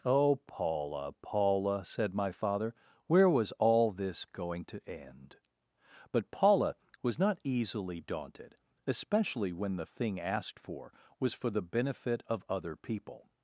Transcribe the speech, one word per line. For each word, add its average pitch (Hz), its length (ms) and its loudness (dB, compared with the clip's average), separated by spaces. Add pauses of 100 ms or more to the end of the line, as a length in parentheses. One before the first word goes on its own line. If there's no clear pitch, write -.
"Oh, 139 340 4 (100)
Paula, 73 720 -4
Paula!" 98 640 0
said 104 280 -2
my 98 180 -2
father 104 420 -2 (340)
"where 185 220 6
was 120 240 2
all 113 380 4
this 95 340 -6
going 87 400 -6
to - 240 -14
end?" 67 480 -14 (760)
But 117 200 0
Paula 175 440 4 (260)
was 120 180 0
not 196 240 2
easily 110 560 -2
daunted, 78 580 -8 (320)
especially 127 640 -2
when 95 240 -2
the 82 100 -4
thing 104 340 -4
asked 98 400 -4
for 71 340 -12 (260)
was 127 140 0
for - 160 -4
the 104 120 0
benefit 120 680 -2
of 110 200 -4
other 85 280 -4
people. - 540 -8 (140)